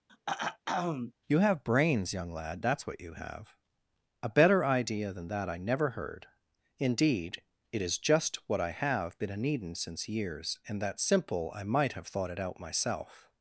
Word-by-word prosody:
You 150 - +4
have 195 -7 +4
brains, 120 - +4
young 85 -3 -6
lad, 80 +2 -7
that's - - 0
what - - -8
you - - -13
have. - - -12 0.7
A 120 - -2
better 170 - +8
idea 110 -7 0
than 85 -2 -10
that 100 -1 -3
I 85 - -4
never 130 - 0
heard! 115 - -9 0.5
Indeed, 125 - +2 0.3
it 110 -4 -2
is 90 -1 +1
just 155 +1 +3
what - - 0
I 85 -1 -1
have 130 -11 -1
been 105 - -3
a 100 - -7
needin' 110 - -2
since 85 -1 -5
years, 105 -8 -3
and 105 -1 -6
that 100 -1 -3
simple 90 - +2
I 105 - -8
might 125 +5 +2
have - - -11
thought 95 -2 -3
it 100 - -7
out 90 -1 -5
myself! - - -3
105 Hz, 175 wpm, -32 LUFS, 90-140 Hz, 0.7 s, better